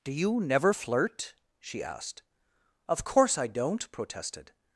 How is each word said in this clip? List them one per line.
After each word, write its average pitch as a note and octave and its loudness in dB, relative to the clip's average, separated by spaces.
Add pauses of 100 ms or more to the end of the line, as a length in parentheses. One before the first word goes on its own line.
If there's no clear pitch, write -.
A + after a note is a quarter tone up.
"Do C#3 -10
you F#3+ 0
never D#3+ 4
flirt?" - -2 (240)
she - -10
asked. - -10 (640)
"Of - -2
course C4 4
I B2+ 0
don't," B2 -2
protested. - -10 (220)